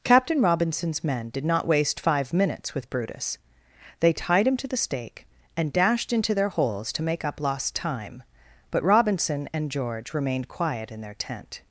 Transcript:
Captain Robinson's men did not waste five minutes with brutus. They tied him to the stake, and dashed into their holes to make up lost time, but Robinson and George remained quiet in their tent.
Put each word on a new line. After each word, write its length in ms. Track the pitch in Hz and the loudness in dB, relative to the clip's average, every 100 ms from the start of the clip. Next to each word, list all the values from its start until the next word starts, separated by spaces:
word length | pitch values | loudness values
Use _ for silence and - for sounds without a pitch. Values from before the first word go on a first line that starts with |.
Captain 380 | - 254 - 311 | 8 6 6 2
Robinson's 640 | 196 165 170 - 170 156 | 4 4 2 0 -4 -2
men 260 | 156 127 117 | -2 -2 -4
did 160 | 135 | -2
not 220 | 151 165 - | 0 0 4
waste 320 | 147 147 - | 2 2 0
five 340 | 170 147 131 | 0 0 0
minutes 400 | 175 190 117 - | 2 2 0 -6
with 160 | 139 - | -8 -4
brutus. 480 | 127 113 - - - _ _ _ _ - - | -4 -4 -6 -8 -8 _ _ _ _ -20 2
They 140 | 170 | 2
tied 340 | 160 - 180 226 | 2 2 4 4
him 100 | 262 | 0
to 100 | 254 | -2
the 100 | 247 | -4
stake, 500 | - 127 117 - - _ _ | -2 -6 -6 -16 -20 _ _
and 160 | - 151 | -4 0
dashed 400 | 175 190 233 - | 2 2 2 0
into 220 | 233 208 | 0 0
their 160 | 196 196 | 0 0
holes 460 | - 120 101 110 | 2 0 0 -6
to 100 | - | -4
make 220 | 160 165 | -2 -2
up 160 | 147 - | -4 -2
lost 340 | 143 135 - | -2 -2 -4
time, 480 | - 170 127 101 127 - _ - - _ | -4 -4 -4 -8 -14 -20 _ -20 -20 _
but 140 | 160 | 0
Robinson 680 | 180 214 214 190 - 143 143 | 4 4 4 0 0 -4 -4
and 180 | 156 151 | -4 -2
George 420 | 143 120 113 117 | -2 -4 -6 -4
remained 360 | 151 139 131 120 | -2 -2 -2 -6
quiet 420 | - 170 120 110 | -4 -2 -2 -6
in 100 | 110 | -10
their 140 | 107 | -10
tent. 480 | 104 - 110 - - _ | -10 -8 -8 -10 -18 _